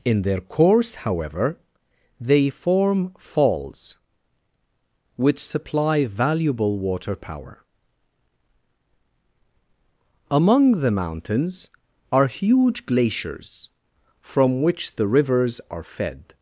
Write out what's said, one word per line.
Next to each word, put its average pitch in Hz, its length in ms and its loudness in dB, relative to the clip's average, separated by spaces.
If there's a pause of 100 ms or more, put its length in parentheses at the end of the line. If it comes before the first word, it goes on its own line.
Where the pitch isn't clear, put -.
In 107 200 2
their 95 180 0
course, 208 540 2 (100)
however, 90 520 -4 (600)
they 139 300 2
form 185 720 0
falls. 110 800 -2 (1160)
which 139 240 0
supply 151 640 -2
valuable 117 720 -2
water 95 380 -4
power. - 480 -14 (2750)
Among 208 500 4
the 127 120 2
mountains 101 760 -4 (420)
are 135 160 4
huge 247 580 0
glaciers 120 840 -4 (520)
from 131 420 0
which 170 320 -2
the 107 140 0
rivers 127 520 2 (120)
are 85 100 -8
fed. 76 600 -10